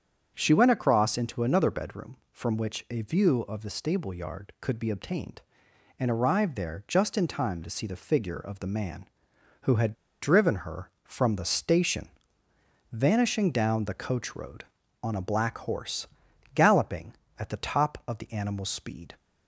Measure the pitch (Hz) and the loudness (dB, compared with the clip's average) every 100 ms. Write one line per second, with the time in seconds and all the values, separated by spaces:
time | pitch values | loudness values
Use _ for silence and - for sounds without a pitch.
0 | _ _ _ - - 156 254 240 - 113 | _ _ _ -6 2 6 6 4 4 4
1 | 110 - 117 - 120 180 143 101 80 98 | 4 0 -4 -2 0 2 2 0 -8 -10
2 | - 127 _ - 120 110 110 - - 120 | -14 -18 _ -6 -2 0 -2 -6 -6 -6
3 | 107 175 202 127 - 107 107 - 151 185 | -2 2 4 4 0 -6 -6 -6 -2 -2
4 | 113 87 87 85 98 _ - 117 113 101 | -2 -6 -8 -8 -12 _ -4 -2 -2 -4
5 | - 180 - - _ _ _ _ _ _ | -4 -6 -6 -14 _ _ _ _ _ _
6 | 123 113 127 190 208 120 82 85 - 180 | -2 2 2 2 0 -2 -4 -6 0 2
7 | 208 - 175 - 120 87 82 - 104 90 | 2 -2 -2 -2 -2 -2 -6 -8 -6 -8
8 | - 147 95 85 - 101 95 107 95 92 | 0 0 0 -8 -8 -8 -4 -4 -4 -8
9 | 98 _ _ _ _ _ - 110 113 - | -16 _ _ _ _ _ 0 2 2 -2
10 | _ _ - 185 190 95 82 82 - _ | _ _ 4 4 4 0 -6 -10 -12 _
11 | _ - 120 98 90 - - 170 175 - | _ 0 0 2 -2 -2 2 2 2 -4
12 | - _ _ _ _ _ _ _ _ 113 | -6 _ _ _ _ _ _ _ _ 0
13 | 135 226 240 - 196 120 110 113 101 92 | 4 4 2 2 2 2 2 2 -2 -6
14 | - 127 - - - 76 - _ _ _ | -4 -4 -4 -10 -12 -12 -20 _ _ _
15 | 113 104 90 107 113 - - 92 - - | -4 -4 0 0 0 -4 -6 -6 -4 -8
16 | - _ _ _ _ - 175 190 - 82 | -8 _ _ _ _ 4 6 6 2 -6
17 | 82 - _ - 110 104 - 143 147 - | -10 -20 _ -10 -6 -6 -2 0 0 -2
18 | - 110 - 110 101 101 95 - - - | -8 -8 -6 -4 -4 -4 -4 -6 -8 -14
19 | 85 - _ _ | -16 -20 _ _